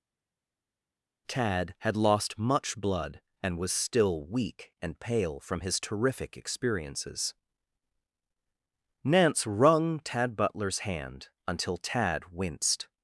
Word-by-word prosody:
Tad 95 -8 -1
had 110 -1 0
lost 105 0 +3
much 130 +6 +1
blood 90 -9 -3 0.2
and 95 -3 -2
was 90 +1 -1
still 85 -7 +2
weak 120 - -5
and - - -7
pale 115 - -2
from 90 +3 -6
his 95 0 +1
terrific 115 +4 -2
experiences. 90 - -3 1.7
Nance 160 -3 +5
wrung 155 +9 +5
Tad 120 -3 -2
Butler's 100 -2 0
hand 65 -9 -7 0.2
until - - -2
Tad 85 - -1
winced. 85 -4 0
105 Hz, 105 wpm, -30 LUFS, 90-120 Hz, 1.7 s, Nance